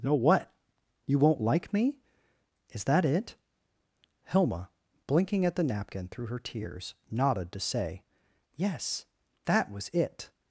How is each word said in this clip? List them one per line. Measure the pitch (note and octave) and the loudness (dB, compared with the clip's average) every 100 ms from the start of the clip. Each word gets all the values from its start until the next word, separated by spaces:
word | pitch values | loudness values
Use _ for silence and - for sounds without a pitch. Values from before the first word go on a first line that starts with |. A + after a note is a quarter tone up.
"No | C3 | 2
what? | D3 B2 F3+ - _ _ _ _ _ | 4 6 4 2 _ _ _ _ _
You | - C#3 | 0 4
won't | D3+ D3+ | 6 4
like | G#2+ D3 - | 2 0 0
me? | G3+ B3 - _ _ _ _ _ _ _ | 0 0 -2 _ _ _ _ _ _ _
Is | A2 | -6
that | - D#3 | 0 2
it?" | E3 D#3+ A#3+ - _ _ _ _ _ _ _ _ | 2 0 -2 -18 _ _ _ _ _ _ _ _
Hilma, | - F#3+ D#3+ E2+ F2+ _ _ _ - | 0 2 2 -2 -8 _ _ _ 0
blinking | D3 F#3 G3+ | 0 2 0
at | F3+ | 0
the | F3 | 0
napkin | D#3 G#2 G2+ F#2+ F2+ | 0 -2 -4 -8 -8
through | - A#2 | -8 -8
her | B2 | -8
tears, | - A2+ F#2+ - - - _ | -8 -8 -8 -8 -12 -16 _
nodded | A2+ C#3 G#2 F2 | 0 0 0 -6
to | F#2 | -8
say, | - B2 F2 F2+ _ _ _ _ _ | -4 -2 -4 -6 _ _ _ _ _
Yes, | - G3 D3+ - - - _ _ _ | -6 -4 -4 -8 -8 -12 _ _ _
that | - G3+ - | 0 0 0
was | G2+ - | -8 -4
it. | E3+ D3 - - _ _ | -2 -2 -4 -20 _ _